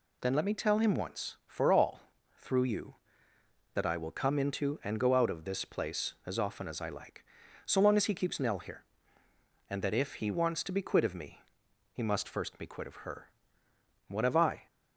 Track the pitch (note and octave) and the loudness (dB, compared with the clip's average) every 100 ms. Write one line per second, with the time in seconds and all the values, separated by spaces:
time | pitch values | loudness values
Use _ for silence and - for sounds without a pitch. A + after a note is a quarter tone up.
0 | _ _ B2+ C3+ F#3 G#3 A3 G#3 A3 C3+ | _ _ 0 2 0 0 2 4 4 2
1 | D#2+ - - - _ - C#3+ F#3 G#2 - | -2 -6 -12 -12 _ 0 4 6 4 0
2 | - _ _ _ - B2+ B2+ F#2 - - | -20 _ _ _ -2 0 2 -2 -6 -16
3 | _ _ _ _ _ _ _ - F2+ E2+ | _ _ _ _ _ _ _ -2 0 -2
4 | D#2+ - C3+ C#3+ C#3 - C#3 D3+ G2+ G#2+ | -4 -2 0 2 0 0 -2 -2 -4 0
5 | B2+ B2+ A2+ E2+ E2 F#2+ - - D#2 D#2+ | 4 4 2 0 -6 -6 -6 -6 -4 -4
6 | - - - G2+ G2+ - F2 D#2 E2 D#2 | -8 -8 -6 -2 -4 -4 -8 -6 -8 -8
7 | - - _ - - - - G3 G#3 G#3 | -12 -20 _ -20 -20 -18 0 4 6 4
8 | G3 F#3 F3+ - B2+ G2 - F2 _ _ | 2 -2 -2 0 -2 -2 -6 -14 _ _
9 | _ _ _ _ _ _ _ G2 G2 A2 | _ _ _ _ _ _ _ -2 0 0
10 | C#3 - G#2+ E3+ E3 E3 - F#3+ F#3+ F3+ | -2 -2 -2 0 0 -2 -4 -4 2 2
11 | A2 F2 D2 - _ _ _ _ _ - | 2 -4 -10 -14 _ _ _ _ _ -4
12 | A2 G2+ - G#2 F2 - F2 - - - | 0 0 -2 -6 -6 -8 -12 -10 -10 -10
13 | F#2 - - _ _ _ _ _ _ _ | -10 -12 -14 _ _ _ _ _ _ _
14 | _ G2+ B2 D3+ D#3 - - _ _ | _ 0 2 4 2 -2 -16 _ _